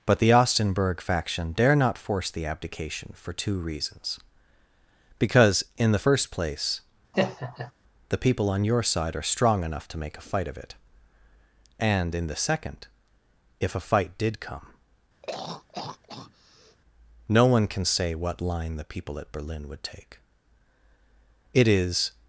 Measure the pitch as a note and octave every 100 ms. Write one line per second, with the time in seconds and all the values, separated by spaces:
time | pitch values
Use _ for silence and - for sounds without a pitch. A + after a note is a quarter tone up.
0 | - G2+ A2+ A#2+ B2+ - G#2 F#2+ F#2+ F2
1 | - F2 - - E2 E2 B2 D3 B2+ -
2 | - G2 - E2+ D#2 D#2 E2 - D#2 -
3 | - - - F2 - G2 E2 D2+ - -
4 | - - - _ _ _ _ _ _ _
5 | _ - A2 B2+ G#2+ F#2 - - A2+ G#2
6 | C#3 C3+ - - D#2+ C#2+ - - _ _
7 | _ - F#3+ - B2+ - B2 _ _ _
8 | _ - B2+ A#2+ G2+ G2 G#2 A#2+ A2 F2+
9 | D#2+ D2+ - - A#2+ G#2 D#2+ D2 - E2
10 | D2+ - - G2+ D#2+ C2 A1+ - _ -
11 | _ _ _ _ _ _ _ - A2 G2+
12 | E2+ E2+ E2 - - D#3 - - - _
13 | _ _ _ _ _ _ F#2+ F#2+ - A2
14 | F2 - A2 G#2+ - C#2+ - _ _ _
15 | _ _ - - - - _ - - -
16 | _ - - _ _ _ _ _ _ _
17 | - - - A2 B2+ A#2+ G#2 - F2 -
18 | F2 D#2+ F2 E2+ F2 E2+ E2 D#2+ D#2 F2+
19 | D#2 D2 - D2+ D2 D#2+ C#2+ C#2 - -
20 | _ - _ _ _ _ _ _ _ _
21 | _ _ _ _ _ C3 A2+ G2 F2+ F2
22 | - _